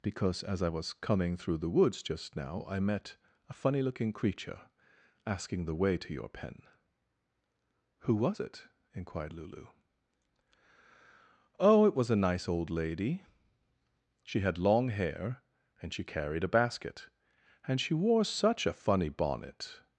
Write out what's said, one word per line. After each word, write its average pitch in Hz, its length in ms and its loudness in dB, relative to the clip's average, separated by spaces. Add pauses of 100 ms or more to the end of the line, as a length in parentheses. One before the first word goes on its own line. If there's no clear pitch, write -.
"Because, 98 400 0
as 92 200 -4
I 87 80 2
was 82 240 -6
coming 90 440 0
through 82 220 -2
the 82 100 -2
woods 123 320 4
just - 340 -8
now 76 320 -8
I 95 120 -4
met 101 380 -2 (320)
a - 40 -14
funny 135 300 0
looking 123 280 -2
creature - 580 -4 (580)
asking 95 380 -4
the 80 100 -2
way 95 200 2
to - 180 -8
your 64 160 -8
pen." - 340 -14 (1400)
"Who 117 160 2
was 131 240 0
it?" - 280 -10 (280)
inquired 80 360 -8
Lulu. - 360 -14 (1900)
"Oh, 214 260 8
it 208 80 6
was 123 160 2
a 101 160 6
nice 90 220 0
old 85 240 0
lady. 82 500 -2 (1000)
She - 160 -2
had 95 180 0
long 107 300 4
hair 101 560 -4 (400)
and 85 100 -8
she - 220 -8
carried 78 280 -2
a 90 120 -2
basket - 540 0 (580)
and 131 120 0
she - 140 -2
wore 214 320 4
such - 400 0
a - 80 2
funny 92 380 2
bonnet! - 720 -4 (160)